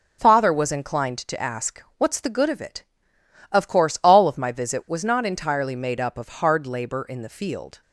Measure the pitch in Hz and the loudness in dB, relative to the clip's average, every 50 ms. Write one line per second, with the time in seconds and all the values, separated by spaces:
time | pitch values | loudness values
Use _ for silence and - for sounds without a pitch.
0 | _ _ _ _ - 233 214 233 220 190 160 147 151 143 151 143 139 - - 147 | _ _ _ _ 6 6 6 8 6 4 2 2 0 -2 -4 -6 -6 -4 -4 -2
1 | 135 127 123 - - - - - - 127 117 110 - - _ - - _ _ _ | -2 -2 -6 -10 -10 -12 -10 -8 -8 -8 -8 -6 -8 -10 _ -12 -20 _ _ _
2 | 294 311 - - - 269 208 240 277 311 285 - - - _ - _ _ _ _ | -2 -2 -2 -4 -6 -6 -2 0 -2 -2 -2 -8 -10 -16 _ -18 _ _ _ _
3 | _ _ _ _ _ _ _ - - _ - 202 - _ - 185 160 151 - - | _ _ _ _ _ _ _ -20 -12 _ 0 0 0 _ 2 2 2 2 0 2
4 | - 180 185 208 196 156 135 - 127 127 127 127 123 117 - 123 - - 165 165 | 6 8 8 8 8 4 0 -2 -6 -6 -4 -4 -6 -4 -4 -8 -6 -6 -8 -4
5 | 185 220 240 254 240 202 185 - - 156 143 143 139 131 131 123 127 127 123 117 | -2 -2 -2 0 -2 -4 -6 -4 -4 -2 -2 -2 -2 -4 -6 -6 -4 -4 -4 -4
6 | 127 123 _ - 117 - - - 180 160 156 160 143 131 127 123 123 117 131 135 | -4 -6 _ -8 -14 -14 -8 0 2 2 2 2 0 -6 -6 -6 -6 -6 -6 -8
7 | 131 - 131 127 113 110 - - 202 185 131 87 60 69 - _ _ _ | -8 -8 -10 -12 -12 -14 -10 -8 -8 -6 -6 -8 -10 -14 -20 _ _ _